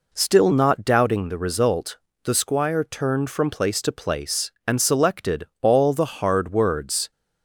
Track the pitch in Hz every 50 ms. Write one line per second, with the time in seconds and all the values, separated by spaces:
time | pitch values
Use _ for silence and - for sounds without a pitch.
0 | _ _ _ - - - 196 190 190 185 147 135 135 139 139 - 104 - 120 117
1 | 123 113 113 101 95 85 90 82 90 90 82 92 120 123 92 85 - - - _
2 | _ _ _ _ _ - 120 - - - 139 139 147 151 160 160 151 _ - -
3 | 139 131 131 135 139 135 - - 151 151 - - 101 101 104 - - - - -
4 | - 90 80 73 73 - - - - - _ _ _ - 120 123 - - 143 131
5 | 151 180 190 - - 98 82 73 - _ _ _ - 110 120 135 139 143 143 147
6 | 160 - - - - 98 95 95 90 87 95 110 113 95 80 76 71 67 - -
7 | - - _ _ _ _ _ _